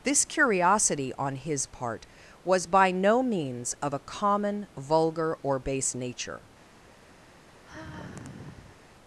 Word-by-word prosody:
This 275 +4 +5
curiosity 185 - +3
on 135 0 -3
his 140 -1 -3
part 120 -4 -9 0.4
was 185 0 +2
by 190 +1 +5
no 200 +6 +3
means 140 - -3
of 145 0 -4
a 140 - -4
common, 205 +4 -2
vulgar, 160 +3 0
or 135 -1 -1
base 135 -1 -2
nature. 125 -2 -9
160 Hz, 105 wpm, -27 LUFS, 135-200 Hz, 0.4 s, This